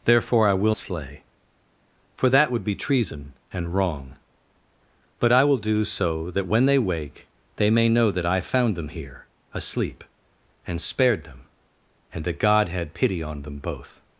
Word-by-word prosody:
Therefore 120 -1 +4
I 100 - +4
will 105 +3 +2
slay, 75 -8 -6 0.9
for 130 - +2
that 135 +2 +5
would 120 -2 -2
be 105 -2 -2
treason 75 - -2 0.2
and 85 0 -5
wrong, 75 -9 -2 1.0
but 120 0 +3
I 130 +2 +6
will 140 -2 +3
do 110 0 0
so 85 -4 -2
that 95 0 -3
when 115 +6 +3
they 140 0 +4
wake 85 - -3 0.3
they 105 0 +2
may 115 +1 +4
know 115 -1 +4
that 90 -2 -3
I 95 +2 +2
found 120 +1 0
them 80 -3 -6
here, 70 -5 -12 0.3
asleep, - - -2 0.6
and 85 -1 -4
spared 125 +2 +2
them 65 -5 -19 0.6
and 80 - -7
that 85 - -4
God 105 -2 +4
had 85 -4 -5
pity 95 -10 0
on 75 -2 -7
them 70 0 -10
both." 70 - -9
95 Hz, 170 wpm, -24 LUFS, 80-115 Hz, 1.0 s, I